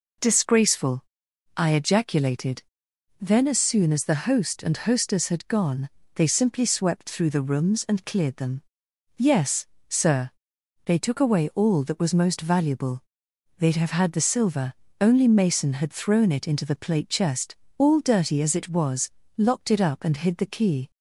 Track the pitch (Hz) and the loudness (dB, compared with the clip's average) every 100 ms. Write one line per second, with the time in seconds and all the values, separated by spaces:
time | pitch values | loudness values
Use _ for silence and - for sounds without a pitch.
0 | _ _ 233 - - 226 214 - 139 127 | _ _ 0 0 2 2 2 0 -2 -4
1 | _ _ _ _ _ - 165 151 147 202 | _ _ _ _ _ -2 0 2 4 2
2 | 233 156 135 127 131 127 _ _ _ _ | 2 -2 0 -2 -6 -8 _ _ _ _
3 | _ _ 185 220 277 254 - 214 165 151 | _ _ 0 2 2 0 0 2 2 0
4 | - 151 202 269 170 - - 156 208 240 | -2 -2 0 0 -2 -6 -4 -4 -2 -2
5 | - 190 - 165 - 220 165 131 135 - | 0 -4 -2 -6 -2 -2 -2 -4 -8 -14
6 | - - 160 - 254 - 240 - 185 208 | -16 -2 0 2 0 0 -2 0 -2 -2
7 | - - 165 143 135 143 175 220 - 202 | -10 -4 -2 0 -2 0 0 -2 -2 -4
8 | - 202 147 - 131 131 _ _ _ _ | -2 -2 -2 -4 -8 -8 _ _ _ _
9 | _ - 269 247 135 - - - _ - | _ -2 2 2 0 -6 -8 -20 _ -2
10 | 175 135 131 _ _ _ _ _ - 170 | 0 0 -4 _ _ _ _ _ -2 -2
11 | - 240 269 196 151 - 220 170 135 156 | -2 0 2 2 0 0 0 2 -2 -2
12 | 170 175 180 175 160 180 160 131 131 127 | 0 2 2 -2 0 0 0 -2 -4 -6
13 | _ _ _ _ _ _ 165 160 165 170 | _ _ _ _ _ _ 0 0 -2 0
14 | 185 165 - 247 214 143 131 - - _ | 0 0 -2 0 0 -2 -6 -8 -20 _
15 | 208 254 254 214 180 - 143 135 151 - | 4 4 6 6 4 0 -2 -2 -4 -4
16 | - 220 214 139 - 147 147 147 - 156 | 0 2 2 0 -2 -4 -2 -6 -2 -4
17 | - - 180 131 - - - - 285 311 | -2 -2 -2 -2 -8 -14 -20 0 2 4
18 | 262 214 160 147 151 175 175 170 143 131 | 2 2 2 0 0 -2 -2 -2 -2 -4
19 | - - - - 214 254 - 214 180 135 | -8 -12 -12 -2 0 0 0 0 0 0
20 | 170 147 175 175 196 - 214 139 135 _ | -4 -2 -2 -2 -6 -2 -2 0 -6 _